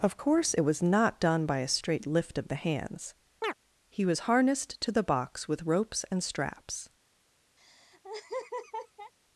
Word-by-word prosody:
Of 205 -3 +2
course 305 +3 +3
it - - +3
was 155 +1 +1
not 210 +6 +4
done 165 -2 +3
by 140 -3 0
a 130 - -2
straight 155 +3 +1
lift 165 +2 -1
of 140 - -4
the 135 - -3
hands: 150 +2 -5 0.7
he 205 - -2
"was 170 0 0
harnessed 260 +3 +3
to 235 - 0
the 225 -2 +3
box 145 -4 -2
with 155 +2 -3
ropes 180 +7 +1
and 185 -2 -1
straps." - - -5
170 Hz, 145 wpm, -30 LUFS, 155-220 Hz, 0.7 s, not